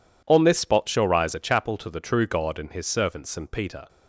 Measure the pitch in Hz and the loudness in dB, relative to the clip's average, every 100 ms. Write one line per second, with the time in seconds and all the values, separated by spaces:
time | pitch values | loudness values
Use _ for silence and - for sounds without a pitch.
0 | _ _ - 160 160 170 - 107 - - | _ _ 4 6 6 2 2 0 2 0
1 | 101 85 82 - - 120 - 107 - 82 | 2 2 2 -4 -2 -2 0 -8 -8 -12
2 | - 120 113 85 80 78 76 90 - - | -2 0 0 -2 -2 -6 -8 -8 -4 -2
3 | 95 76 69 - 76 - 98 - - _ | -2 -4 -10 -10 -8 -8 -8 -10 -18 _